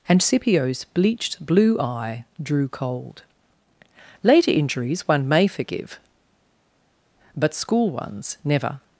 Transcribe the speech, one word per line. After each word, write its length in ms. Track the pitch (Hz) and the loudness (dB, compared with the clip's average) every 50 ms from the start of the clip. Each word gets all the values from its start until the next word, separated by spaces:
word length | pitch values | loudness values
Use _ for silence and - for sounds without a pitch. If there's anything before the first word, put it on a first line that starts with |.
| _ | _
And 140 | - 180 185 | 4 2 4
Scipio's 640 | - - - 254 - 240 190 156 131 127 131 - - _ _ | 4 2 0 0 2 2 0 2 2 0 -4 -6 -10 _ _
bleached 520 | 170 185 214 233 - - - - - 156 | 0 0 0 0 -2 -8 -10 -10 -10 -2
blue 340 | 135 170 196 220 220 226 - | 2 4 4 4 4 2 0
eye 460 | 139 123 123 117 113 113 113 117 117 _ _ - | -2 -4 -4 -6 -6 -8 -8 -10 -12 _ _ -12
drew 260 | 147 131 147 143 139 | -4 -2 0 0 0
cold. 560 | 127 - - 131 127 127 127 127 120 - - - _ _ _ _ _ _ _ _ _ _ _ - _ _ - - - - _ - | -2 -4 -6 -6 -6 -6 -8 -10 -14 -16 -20 -20 _ _ _ _ _ _ _ _ _ _ _ -20 _ _ -20 -20 -20 -18 _ 4
Later 280 | 226 277 339 339 - | 6 6 6 6 4
injuries 560 | - 156 147 131 - 127 120 120 156 180 - | 2 2 0 0 -2 -4 -4 -4 -4 -4 0
one 200 | - 156 143 135 | 0 0 2 2
may 200 | 135 151 165 196 | 2 4 4 4
forgive, 520 | 202 - - 131 - 90 90 - - - - _ _ _ _ _ _ _ _ _ _ _ _ _ _ _ _ _ _ _ _ _ _ _ _ _ _ _ | 2 0 -6 -6 -6 -6 -8 -8 -12 -18 -20 _ _ _ _ _ _ _ _ _ _ _ _ _ _ _ _ _ _ _ _ _ _ _ _ _ _ _
but 180 | 139 139 156 - | -2 -2 -2 -2
school 380 | - - - 214 233 233 196 | -4 -4 0 0 2 2 0
ones 460 | 131 123 - - 104 101 135 - - _ - | -2 -4 -8 -8 -10 -12 -12 -12 -14 _ -2
never. 380 | 147 147 143 - 120 139 135 _ _ _ | 0 0 0 0 -4 -8 -8 _ _ _